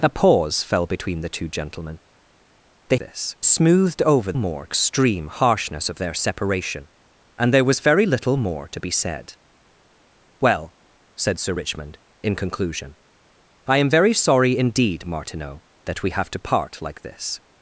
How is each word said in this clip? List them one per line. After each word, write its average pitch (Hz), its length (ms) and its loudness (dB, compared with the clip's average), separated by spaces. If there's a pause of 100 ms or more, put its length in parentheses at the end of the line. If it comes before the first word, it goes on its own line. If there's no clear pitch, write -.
A 156 60 2
pause 92 540 2
fell 87 240 0
between 90 340 -4
the 82 80 -6
two - 180 -8
gentlemen. 80 520 -8 (880)
They 127 80 4
this - 460 -10
smoothed 175 580 4
over 127 320 4
more 85 320 -4
extreme 104 640 0
harshness 104 600 0
of 82 100 -8
their 85 160 -4
separation 95 760 -4 (500)
and 120 160 4
there 135 100 6
was 131 160 2
very 170 260 4
little 131 300 0
more 82 320 -4
to - 140 -10
be 90 80 -6
said. 78 420 -6 (1080)
"Well," 92 320 2 (420)
said 92 240 -2
Sir 92 140 -4
Richmond 76 460 -8 (260)
in 104 100 0
conclusion, 87 640 -6 (720)
"I 135 100 4
am 143 120 2
very 175 220 4
sorry 127 460 2
indeed, 117 480 0
Martineau, 76 560 -8 (220)
that - 180 -6
we 95 100 0
have - 200 -4
to 98 80 -8
part - 420 -4
like 76 200 -10
this." - 380 -12 (220)